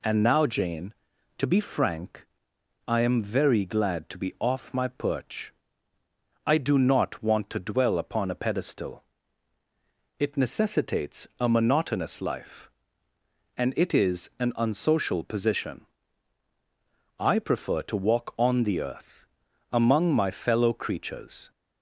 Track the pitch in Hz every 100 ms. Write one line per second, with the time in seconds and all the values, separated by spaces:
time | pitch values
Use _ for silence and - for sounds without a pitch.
0 | 110 107 110 147 147 107 90 80 95 _
1 | _ _ _ - 127 196 - - 120 80
2 | 92 - _ _ _ _ _ _ - 117
3 | 120 123 101 117 147 113 92 110 101 85
4 | 78 87 92 - 117 131 - 127 127 _
5 | 95 76 - - - _ _ _ _ _
6 | _ _ _ _ - 156 135 143 127 135
7 | 95 - 110 107 104 104 90 110 123 90
8 | - 113 98 92 113 101 - - 76 62
9 | _ _ _ _ _ _ _ _ _ _
10 | _ _ 143 - 127 - 214 - 135 92
11 | 73 - - _ 123 117 113 143 - 101
12 | 80 - 92 65 - - - _ _ _
13 | _ _ _ _ _ - 123 139 180 143
14 | 95 90 - _ 123 120 113 104 - 160
15 | - 90 - 104 107 101 - 67 _ _
16 | _ _ _ _ _ _ _ _ _ _
17 | _ - 107 202 - 123 - 82 - 101
18 | 98 117 - - 123 123 107 87 69 -
19 | - - _ _ _ _ _ 120 117 147
20 | 175 131 98 - - 117 120 113 - 90
21 | - 58 57 - - _ _ _